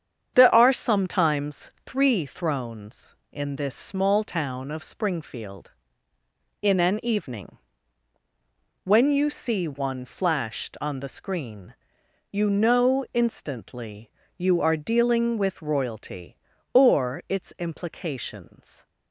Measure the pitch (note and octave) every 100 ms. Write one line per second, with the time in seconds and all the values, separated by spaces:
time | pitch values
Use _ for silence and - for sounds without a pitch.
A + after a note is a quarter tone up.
0 | _ _ _ - B3+ A#3 B3 B3+ - G3+
1 | F#3 - D#3+ D3 D3 - - _ - C4
2 | C#4 A3 C#3 - E3+ C#3 A#2+ A2 G#2 -
3 | - _ _ - C#3+ C#3 C#3+ - - F#3+
4 | G3 G#3 G#3+ F3 C#3 B2+ C3 D#3 - -
5 | G#3 E3+ - B2+ G#2 G2 - _ _ _
6 | _ _ _ _ _ _ G#3 F#3+ F3 G#3+
7 | A#3+ G#3+ - A2+ - - _ _ _ _
8 | _ _ _ _ _ _ _ _ F#3 G#3+
9 | C#4 C#4+ D4 - - G#3 E3 C#3 C3+ C3
10 | B2+ - F#3 D3+ A2+ - - - D3 C#3
11 | C3+ - - F#3 B2 G#2 F#2+ - _ _
12 | _ _ _ G3 G#3 G3+ A3 B3 B3 C4+
13 | - A#3+ A#3+ - - B2 - B2 A2+ G#2
14 | A#2 _ _ _ F3+ F3 D#3 D#3+ D3+ A#3
15 | A#3+ A#3 A#3 A3+ F#3+ - D3+ D3 B2+ A2
16 | - F#2+ F2 _ _ _ _ - C4+ D#3+
17 | B2+ C3+ _ F#3+ - - E3+ - E3+ -
18 | E3 C3 - G#2 - - - - _ _
19 | _